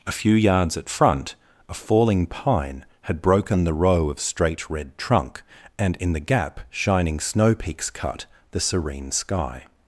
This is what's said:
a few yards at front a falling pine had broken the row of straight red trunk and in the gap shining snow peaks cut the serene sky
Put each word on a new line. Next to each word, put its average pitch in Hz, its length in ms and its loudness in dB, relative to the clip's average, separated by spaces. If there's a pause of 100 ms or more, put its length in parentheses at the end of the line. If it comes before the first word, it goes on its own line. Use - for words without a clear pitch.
a 95 40 -6
few 107 240 2
yards 92 440 4
at 80 120 -10
front 80 460 0 (320)
a - 60 -12
falling 110 520 2
pine 69 600 -4 (180)
had 82 180 -4
broken 95 420 2
the 85 100 0
row 85 360 2
of 71 100 -8
straight - 500 -2
red 76 280 -8
trunk - 460 -2 (340)
and 92 200 0
in 90 160 -2
the 78 60 -2
gap 82 500 -2
shining 87 500 0
snow 110 360 2
peaks - 340 -8
cut - 360 -8 (260)
the - 80 -4
serene 69 520 -4
sky 67 540 -6 (220)